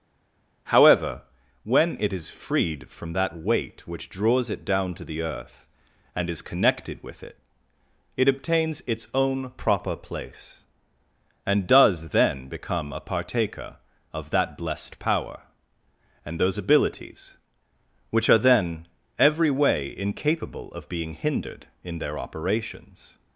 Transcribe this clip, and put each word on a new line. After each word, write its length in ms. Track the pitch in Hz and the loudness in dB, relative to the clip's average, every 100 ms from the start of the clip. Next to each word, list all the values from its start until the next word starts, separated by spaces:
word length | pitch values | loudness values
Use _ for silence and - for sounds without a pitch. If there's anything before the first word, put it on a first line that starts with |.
| _ _ _ _ _ _ - | _ _ _ _ _ _ 2
However, 540 | 120 151 113 78 64 _ _ _ _ | 8 8 8 2 -6 _ _ _ _
when 340 | 104 131 170 139 | 0 2 2 0
it 120 | 104 | -2
is 160 | 92 - | -2 -4
freed 600 | - - 147 87 73 65 | -8 -2 0 0 -2 -10
from 220 | - 85 | -10 -4
that 260 | 87 92 82 | -2 -2 -2
weight 480 | 82 85 73 - - | 0 0 -2 -12 -10
which 220 | 85 - | -8 -8
draws 420 | 95 107 127 110 | 0 2 2 0
it 140 | 104 | -4
down 300 | 82 98 95 | 0 0 0
to 100 | 82 | -6
the 180 | 78 78 | -6 -4
earth 420 | 80 62 - - _ _ _ _ _ | -4 -6 -10 -20 _ _ _ _ _
and 160 | - 87 | -4 -2
is 140 | 82 | -2
connected 580 | - 90 117 123 - 73 | -4 2 2 2 -8 -8
with 180 | - - | -12 -14
it, 160 | - - _ _ _ _ _ _ _ - | -16 -18 _ _ _ _ _ _ _ 2
it 120 | 127 | 2
obtains 540 | 135 - 165 160 151 | 2 0 0 0 -4
its 220 | - 113 - | -4 -4 -2
own 360 | 135 135 135 131 | 0 0 0 -6
proper 440 | - - 98 98 | -4 0 2 0
place, 680 | 85 - 80 65 - - - _ _ _ _ _ _ _ _ | -6 -6 -8 -8 -14 -18 -18 _ _ _ _ _ _ _ _
and 240 | - 101 90 | -2 -2 6
does 400 | 131 123 85 80 | 8 8 4 0
then 400 | 107 120 69 65 | 2 2 0 -8
become 440 | 78 - 87 73 | -10 -4 -4 -4
a 80 | 71 | -8
partaker 760 | - 90 90 120 107 - 57 - _ _ _ | -4 -6 -2 -2 -2 -4 -14 -14 _ _ _
of 180 | 78 78 | -8 0
that 260 | 95 85 76 | 0 0 -4
blessed 420 | 82 76 - - | -4 -4 -6 -6
power, 400 | 113 98 60 - - _ _ _ _ _ _ _ | 0 0 -2 -12 -18 _ _ _ _ _ _ _
and 160 | 85 82 | -8 0
those 180 | 95 95 | 0 0
abilities, 800 | 98 147 98 - - - - - _ _ _ _ _ _ _ | 2 2 2 -4 -14 -14 -18 -20 _ _ _ _ _ _ _
which 180 | 113 110 | 0 4
are 180 | 113 123 | 4 6
then 420 | 120 87 82 80 _ _ - | 4 2 -6 -12 _ _ 2
every 320 | 139 151 160 | 2 4 0
way 420 | 139 139 82 69 69 | 4 2 2 -2 -2
incapable 760 | 98 101 147 160 73 67 58 | -4 0 -2 -2 -4 -8 -8
of 160 | 85 - | -10 -6
being 260 | 85 80 | -6 -6
hindered 520 | 78 151 135 58 50 - _ | -4 -2 -2 -4 -10 -18 _
in 140 | 90 85 | -8 -6
their 200 | 76 73 | -4 -6
operations. 1000 | 64 80 85 110 - - - - - - _ | -6 -4 0 -2 -2 -14 -18 -18 -18 -20 _